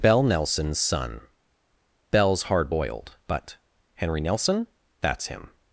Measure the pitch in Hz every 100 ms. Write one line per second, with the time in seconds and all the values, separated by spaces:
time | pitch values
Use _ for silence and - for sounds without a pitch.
0 | 110 113 139 85 76 - 76 76 - 78
1 | 62 55 - _ _ _ _ _ _ _
2 | _ 107 98 95 - 92 71 80 65 55
3 | - - - 76 - - _ _ _ -
4 | 85 80 78 107 - 202 233 _ _ _
5 | 78 - - - 50 _ _